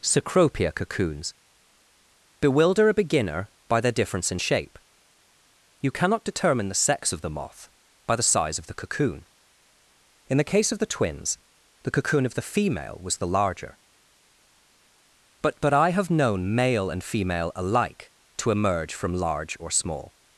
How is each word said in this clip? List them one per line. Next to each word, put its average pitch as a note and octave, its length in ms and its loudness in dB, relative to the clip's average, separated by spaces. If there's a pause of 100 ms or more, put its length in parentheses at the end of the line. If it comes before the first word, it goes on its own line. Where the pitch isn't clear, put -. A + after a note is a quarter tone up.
Cecropia C#3+ 720 2
cocoons D#2+ 640 -4 (1040)
bewilder D#3+ 480 4
a G#3+ 40 2
beginner A2 580 0 (160)
by A#2 120 2
their A#2+ 120 2
difference G2+ 400 -2
in - 80 -4
shape. - 420 -2 (1000)
You C3+ 100 0
cannot G#3 340 0
determine C3 440 0
the - 140 -2
sex - 300 0
of D#2+ 80 -8
the D#2+ 100 -6
moth - 380 -12 (380)
by A#2 80 2
the - 80 -2
size D#2 360 0
of - 80 -12
the - 80 -12
cocoon. - 500 -4 (1040)
In C3+ 80 2
the D3 140 2
case G#3 200 2
of - 80 -4
the A3 80 0
twins, - 520 -4 (440)
the B2+ 80 -4
cocoon C#3 340 0
of A#2+ 100 -2
the - 80 -4
female C3+ 600 -2
was F2+ 140 -4
the F#2 100 -4
larger; F#2+ 500 0 (1700)
but - 180 0
but C#3+ 120 4
I D#3 180 4
have F3+ 200 0
known G#2+ 440 2
male A#2+ 360 2
and F2+ 120 -6
female F2+ 540 -2
alike F#2+ 560 -2 (240)
to A#2 160 0
emerge F#2 420 0
from F2+ 240 -4
large D#2+ 400 -4
or E2 120 -12
small. - 440 -4 (240)